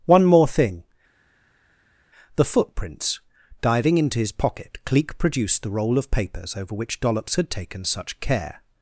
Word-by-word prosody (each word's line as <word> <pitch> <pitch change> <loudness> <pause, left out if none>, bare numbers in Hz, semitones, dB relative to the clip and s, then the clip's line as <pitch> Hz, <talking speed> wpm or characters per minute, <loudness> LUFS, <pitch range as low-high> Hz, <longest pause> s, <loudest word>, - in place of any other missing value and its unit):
One 180 +2 +8
more 170 -3 +8
thing, 95 -10 0 1.5
the - - +4
footprints" - - -2 0.4
Diving 120 +9 +3
into 140 -8 +1
his 110 -3 -1
pocket, - - -4
Cleek 140 +3 +1
produced 125 - +1
the 110 - -6
roll 110 +4 0
of 140 - -2
papers 90 -3 -5
over 100 +2 -8
which 115 +1 -5
Dollops 115 -3 -1
had 180 -2 0
taken 95 0 -8
such 85 - -3
care. - - -3
115 Hz, 150 wpm, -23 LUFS, 100-150 Hz, 1.5 s, One